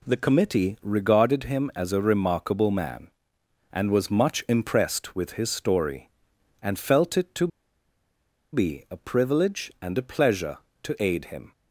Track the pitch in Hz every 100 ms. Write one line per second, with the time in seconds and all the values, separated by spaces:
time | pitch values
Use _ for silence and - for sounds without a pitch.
0 | - 123 - 139 202 110 92 101 104 104
1 | 101 107 120 139 127 135 139 - 90 98
2 | 104 104 92 85 - 101 107 98 76 60
3 | - _ _ _ _ _ _ - 101 101
4 | 95 104 143 - - 117 110 120 87 -
5 | - 92 90 - 113 - - 92 78 65
6 | - _ _ _ _ _ 104 98 - 139
7 | 170 190 180 - 175 _ _ _ _ _
8 | _ _ _ _ _ 143 87 69 _ 92
9 | - 123 127 147 196 196 - _ 90 95
10 | 127 - 139 95 80 71 _ _ - -
11 | 101 85 76 73 - _ _